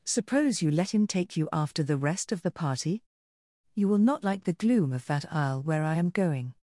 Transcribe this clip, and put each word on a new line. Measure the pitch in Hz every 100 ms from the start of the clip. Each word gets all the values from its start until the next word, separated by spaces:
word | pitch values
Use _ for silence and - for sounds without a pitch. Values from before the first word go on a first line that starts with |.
Suppose | - - - 269 302 202
you | 160
let | 151 190
him | 214
take | 208 185 175 160
you | 156
after | 160 151 -
the | 147 143
rest | 143 185 -
of | 190
the | 175
party? | - 151 131 156 208 _ _ _ _ _ _ _
You | - 202
will | 208
not | 226 302
like | 196 196
the | 185
gloom | 170 220 240 143
of | 127 -
that | 147 -
aisle | 160 139 135
where | 147 156
I | 156
am | 160 175
going." | 202 180 135 127 - _